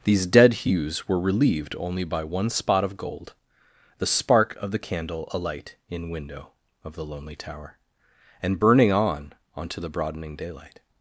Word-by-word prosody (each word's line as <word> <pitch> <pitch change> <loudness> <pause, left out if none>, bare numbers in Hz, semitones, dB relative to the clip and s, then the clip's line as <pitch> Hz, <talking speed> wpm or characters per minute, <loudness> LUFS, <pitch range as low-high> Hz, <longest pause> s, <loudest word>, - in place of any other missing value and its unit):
These 100 -3 +3
dead 120 +6 +8
hues 85 -6 -2
were 95 -2 0
relieved 95 - 0
only 90 +1 -5
by 80 -2 -5
one 90 +8 -3
spot 95 -4 +1
of 100 0 -5
gold - - -11 0.7
the - - -2
spark - - +5
of 100 - -8
the 110 - -3
candle 80 -2 -8
alight - - -7
in 85 -1 -9
window 70 -4 -11 0.3
of 80 - -12
the 80 -1 -9
lonely 75 0 -12
tower, - - -14 0.6
and 95 +2 -3
burning 115 0 +6
on 90 -8 -1 0.2
onto - - -9
the 85 - -7
broadening 80 -1 -7
daylight. - - -13
90 Hz, 165 wpm, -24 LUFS, 80-100 Hz, 0.7 s, dead